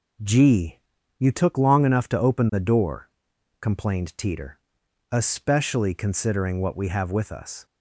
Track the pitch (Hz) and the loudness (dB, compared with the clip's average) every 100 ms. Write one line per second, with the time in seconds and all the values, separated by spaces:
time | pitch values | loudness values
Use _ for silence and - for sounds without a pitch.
0 | _ _ 101 117 143 107 82 - _ _ | _ _ 0 4 6 4 0 -10 _ _
1 | _ _ 131 - 175 - 135 143 139 127 | _ _ -2 2 0 2 4 4 4 2
2 | - 101 123 127 113 101 92 117 90 62 | 0 0 2 2 0 0 2 2 2 -4
3 | - _ _ _ _ _ 113 98 107 92 | -14 _ _ _ _ _ -4 -2 -2 -4
4 | 85 - 101 78 67 - _ _ _ _ | -6 -6 -6 -6 -10 -16 _ _ _ _
5 | _ 120 - - - 143 143 123 101 87 | _ -4 -4 -6 0 0 0 -2 -2 -2
6 | 104 95 113 101 92 92 92 - 98 98 | -4 -2 -2 -2 -2 -2 -4 -4 -4 -2
7 | 90 101 107 69 - - - _ | -2 -4 -4 -10 -14 -18 -20 _